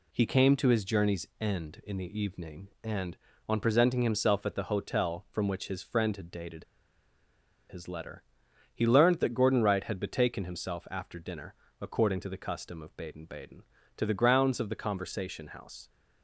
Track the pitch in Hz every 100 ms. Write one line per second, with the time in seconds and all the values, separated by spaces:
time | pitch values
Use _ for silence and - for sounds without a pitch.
0 | _ - 113 135 135 139 131 117 101 107
1 | 104 98 - _ 107 95 80 80 - 98
2 | 90 104 101 92 80 76 98 _ 110 104
3 | 92 85 _ _ - 110 113 110 123 123
4 | 120 107 113 104 104 - 95 104 - 113
5 | 90 85 _ - 101 95 - 95 - 117
6 | 110 101 85 87 85 80 - _ _ _
7 | _ _ _ _ _ _ _ 90 87 87
8 | - - _ _ _ _ _ _ 117 131
9 | 175 175 127 123 131 131 107 98 - 98
10 | 98 - 123 120 90 87 - 90 - 95
11 | - 87 82 82 73 _ _ _ 101 -
12 | 107 95 98 92 - 85 - 85 78 -
13 | 80 78 80 73 - 85 - _ _ -
14 | 107 101 120 131 135 127 107 104 110 98
15 | 90 - 92 - 76 - - - - _
16 | _ _